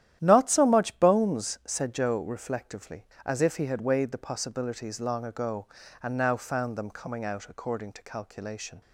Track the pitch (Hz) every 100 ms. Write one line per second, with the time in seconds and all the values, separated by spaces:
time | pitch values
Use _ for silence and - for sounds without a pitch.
0 | _ _ 165 220 262 - 269 226 196 _
1 | 175 214 214 131 101 - - - 131 127
2 | 123 113 85 117 - 123 _ 104 - 87
3 | _ - - 131 160 - 139 127 123 135
4 | 135 123 - 123 127 120 123 117 113 104
5 | 120 120 117 110 117 107 - - - -
6 | 120 127 127 123 - 131 123 110 104 -
7 | - 117 107 101 - - 127 117 104 -
8 | - 113 104 - 101 107 - - _